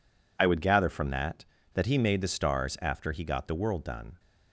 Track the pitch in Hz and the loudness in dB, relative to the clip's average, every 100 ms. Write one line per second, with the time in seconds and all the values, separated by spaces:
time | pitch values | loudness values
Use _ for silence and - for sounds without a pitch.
0 | _ _ _ - 95 82 95 101 85 - | _ _ _ 2 4 4 4 4 4 0
1 | 73 67 71 - - _ _ - 92 139 | -4 -2 -4 -8 -20 _ _ -2 0 2
2 | 110 101 92 - 76 67 67 - 76 69 | 2 2 0 0 0 0 -4 -4 -4 -4
3 | - 76 78 67 - 80 107 92 - 58 | -6 -6 -4 -4 -4 -4 -2 -2 -6 -10
4 | 55 - _ _ _ | -12 -18 _ _ _